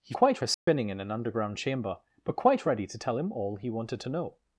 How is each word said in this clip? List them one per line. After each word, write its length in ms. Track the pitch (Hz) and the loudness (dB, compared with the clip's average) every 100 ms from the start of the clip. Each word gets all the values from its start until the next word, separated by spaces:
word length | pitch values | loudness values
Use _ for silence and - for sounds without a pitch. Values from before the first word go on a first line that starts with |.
He 120 | - | -8
quite 300 | 113 269 247 | 4 4 4
her 80 | 123 | -2
spinning 420 | - - 151 107 | 0 2 2 0
in 100 | 95 | -4
an 120 | 98 | -4
underground 480 | 110 117 110 104 107 | -2 -2 0 -2 -2
chamber, 400 | 135 131 104 90 _ _ | -2 -2 -2 -6 _ _
but 100 | - | -6
quite 300 | - 247 269 | 4 4 4
ready 220 | 160 113 95 | 2 0 -2
to 120 | 113 | -4
tell 200 | - 120 | -2 -2
him 120 | 180 | -2
all 260 | 165 101 101 | -4 -6 -4
he 120 | 120 | -6
wanted 320 | 113 113 117 | -4 -6 -6
to 80 | 131 | -6
know. 280 | 156 160 _ _ | -6 -6 _ _